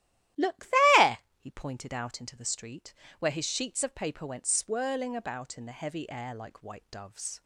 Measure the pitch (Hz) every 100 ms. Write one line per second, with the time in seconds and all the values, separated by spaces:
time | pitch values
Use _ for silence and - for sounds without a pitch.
0 | _ _ _ - 370 - - 523 571 523
1 | 156 117 _ _ 131 - 147 127 139 127
2 | 120 - 120 120 120 - 117 131 - _
3 | - - 160 147 - - 254 - 269 -
4 | 160 - 147 127 - - - 220 262 262
5 | 247 240 165 123 123 - 117 123 156 160
6 | 143 123 123 113 113 - 104 104 _ 101
7 | 98 - - -